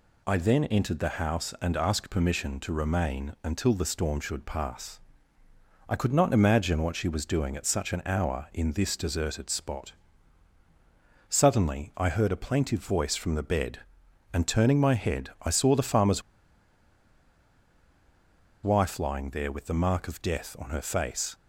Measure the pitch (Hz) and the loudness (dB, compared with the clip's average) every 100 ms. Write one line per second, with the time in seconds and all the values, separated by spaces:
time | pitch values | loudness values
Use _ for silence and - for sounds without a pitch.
0 | _ _ - 98 92 135 151 107 92 80 | _ _ 0 2 4 2 4 0 0 -2
1 | 85 - 80 82 - - 87 82 82 104 | -4 -2 -2 -2 -4 -4 -2 0 0 0
2 | - - 85 85 71 67 - 78 76 87 | -2 0 2 2 -4 -8 -4 -2 0 0
3 | 80 67 69 - 82 78 127 101 82 - | 0 -4 -8 -8 -6 0 0 0 -2 -2
4 | 82 73 - 69 - 78 69 62 - - | -2 -2 -4 -8 -6 -6 -6 -8 -16 -18
5 | - - _ _ - - _ _ - 113 | -20 -20 _ _ -20 -20 _ _ -6 -2
6 | 120 143 175 120 101 113 90 78 82 82 | 0 2 4 6 6 6 4 0 0 -2
7 | 90 78 - 85 69 71 - 104 - 90 | -2 -4 -2 -2 -2 -4 -4 -4 -4 -6
8 | - 95 80 65 71 - 80 76 95 - | -2 0 0 -4 -6 -2 -2 0 -2 -2
9 | 85 82 76 - - - - 69 - - | -4 -2 -4 -6 -8 -8 -6 -10 -12 -20
10 | _ _ _ _ _ _ _ _ _ _ | _ _ _ _ _ _ _ _ _ _
11 | _ _ _ - 143 131 82 69 73 - | _ _ _ 4 6 6 2 0 -8 -2
12 | 90 98 104 90 - 135 131 92 - 95 | 0 2 0 0 -2 -2 0 -2 0 -2
13 | 71 - 87 78 73 82 62 - - _ | 0 -2 -2 -2 0 0 0 -6 -20 _
14 | _ _ _ 87 85 - 117 143 139 117 | _ _ _ 0 2 4 4 6 4 2
15 | 101 67 65 - - - 131 131 - 117 | 0 -4 -8 -8 -2 2 4 4 4 4
16 | 101 95 - _ _ _ _ _ _ _ | 4 2 -4 _ _ _ _ _ _ _
17 | _ _ _ _ _ _ _ _ _ _ | _ _ _ _ _ _ _ _ _ _
18 | _ _ _ _ _ _ 101 104 95 - | _ _ _ _ _ _ 2 4 2 0
19 | 73 69 69 73 71 71 - 82 90 90 | -4 -4 -6 -4 -4 -6 -2 0 2 0
20 | - 78 90 80 - - 73 76 - 92 | -4 -6 -4 -4 -6 -14 -8 -6 -2 -2
21 | 65 - - - | -2 -6 -8 -8